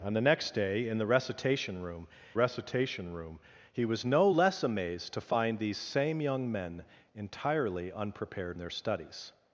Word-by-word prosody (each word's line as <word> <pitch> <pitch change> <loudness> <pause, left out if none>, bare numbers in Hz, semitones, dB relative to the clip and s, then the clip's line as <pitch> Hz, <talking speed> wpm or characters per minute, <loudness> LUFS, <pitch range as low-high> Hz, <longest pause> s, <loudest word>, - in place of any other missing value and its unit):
On 100 +1 -3
the 110 - +2
next 150 +4 +4
day, 105 +2 0
in 110 -1 -1
the 110 - 0
recitation 130 -3 +1
room 85 -2 -9 0.3
recitation 125 -4 0
room, 80 -2 -11 0.3
he 120 - 0
was 115 +2 -1
no 150 +10 +7
less 190 +1 +5
amazed 90 -5 -2
to - - -3
find 115 -1 +1
these 105 -2 -2
same 155 +2 0
young 130 -4 -1
men 90 -4 -6 0.3
entirely 100 - -2
unprepared 100 -4 -7
their 85 -1 -9
studies. - - -5
110 Hz, 155 wpm, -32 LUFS, 90-130 Hz, 0.3 s, no